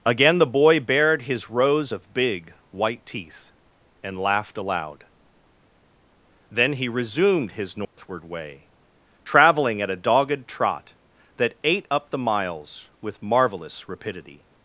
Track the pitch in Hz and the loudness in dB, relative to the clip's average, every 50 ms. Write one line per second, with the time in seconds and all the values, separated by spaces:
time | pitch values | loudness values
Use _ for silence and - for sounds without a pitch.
0 | _ 117 120 110 135 151 175 180 160 131 113 139 147 156 165 156 123 104 131 143 | _ 0 2 4 4 4 6 4 2 2 4 4 6 6 6 4 2 0 0 2
1 | 151 156 160 147 123 143 131 113 - - 110 120 131 143 143 156 147 123 113 92 | 2 2 0 -2 -2 -6 -6 -6 -6 -4 0 0 2 2 2 0 -2 -4 -8 -10
2 | - _ - 127 127 123 101 90 82 82 - _ _ _ - 95 107 113 120 113 | -10 _ -4 -2 0 0 -2 -4 -8 -16 -20 _ _ _ -4 -2 -2 -2 -2 -6
3 | _ - - 113 87 78 - - - - _ _ _ _ _ _ _ _ _ _ | _ -12 -12 -12 -12 -12 -20 -20 -20 -20 _ _ _ _ _ _ _ _ _ _
4 | - 98 95 92 95 98 101 104 104 - - 110 95 98 92 85 80 76 73 - | -10 -10 -6 -2 0 0 0 0 -2 -4 -10 -8 -4 -4 -4 -4 -4 -8 -14 -18
5 | - _ _ _ _ _ _ _ _ _ _ _ _ _ _ _ _ _ _ _ | -20 _ _ _ _ _ _ _ _ _ _ _ _ _ _ _ _ _ _ _
6 | _ _ _ _ _ _ _ _ _ _ 107 113 123 135 143 127 131 120 113 123 | _ _ _ _ _ _ _ _ _ _ 0 0 0 0 0 -4 -4 -4 -2 -4
7 | 120 110 101 143 185 202 190 165 127 98 - 110 101 90 - 104 101 _ _ - | -4 -4 0 0 2 2 2 0 -2 -4 -6 -8 -8 -8 -6 -8 -10 _ _ -20
8 | - - 92 85 78 82 85 85 80 73 69 69 _ _ _ _ _ _ _ _ | -14 -14 -14 -12 -12 -10 -10 -10 -10 -12 -16 -20 _ _ _ _ _ _ _ _
9 | _ _ _ _ _ - - 147 151 165 165 151 139 120 110 101 101 95 95 90 | _ _ _ _ _ 2 6 8 8 8 6 4 0 0 0 -2 -2 -4 -4 -2
10 | 92 120 113 135 139 135 147 135 127 - - - 123 101 87 71 - - - _ | 0 2 4 4 2 0 -4 -6 -6 -16 -4 -2 -2 -2 -2 -4 -12 -18 -20 _
11 | _ _ _ _ _ _ _ - 123 117 - _ - 151 180 202 - _ 143 147 | _ _ _ _ _ _ _ -2 -2 -2 -2 _ -2 -2 -2 -2 -2 _ -4 -4
12 | - _ - 139 123 113 107 101 95 90 85 78 76 - - - - - _ _ | -2 _ -8 -4 -2 0 0 0 -2 -4 -6 -8 -12 -16 -18 -18 -20 -20 _ _
13 | - 107 98 - - 104 117 127 127 120 98 87 80 76 - - - - 92 - | -12 -12 -10 -10 -4 0 4 4 4 2 0 -6 -12 -14 -14 -16 -12 -14 -14 -10
14 | - 107 92 90 69 71 71 71 _ _ _ _ | -10 -10 -10 -10 -16 -18 -20 -20 _ _ _ _